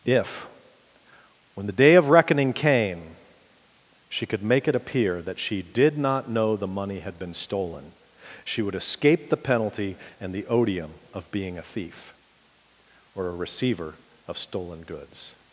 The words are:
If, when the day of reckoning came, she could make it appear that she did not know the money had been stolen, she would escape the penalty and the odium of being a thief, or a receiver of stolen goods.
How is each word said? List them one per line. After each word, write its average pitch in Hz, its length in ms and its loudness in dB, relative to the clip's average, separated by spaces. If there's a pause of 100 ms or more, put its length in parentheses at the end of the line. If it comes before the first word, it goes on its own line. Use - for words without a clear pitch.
If, 123 420 0 (1040)
when 101 140 -8
the 104 60 -4
day 135 240 8
of 156 140 8
reckoning 143 440 6
came, 95 640 0 (920)
she - 180 -6
could 101 160 -4
make 117 260 2
it 143 80 2
appear 104 460 0
that 90 180 -8
she 101 220 -4
did 120 360 2
not 135 320 -2
know 110 260 2
the 98 120 -4
money 98 320 -6
had 87 200 -12
been 87 140 -10
stolen, 82 600 -6 (500)
she - 180 -4
would 101 140 -2
escape - 540 2
the 117 80 2
penalty 104 600 -2 (220)
and 92 140 -8
the 101 140 -6
odium 98 460 0 (200)
of 95 180 -12
being 95 260 -6
a 80 60 -14
thief, - 500 -12 (1000)
or 95 120 -6
a 87 80 -6
receiver 87 640 -4 (300)
of 87 100 -8
stolen 87 440 -10
goods. 80 540 -14 (180)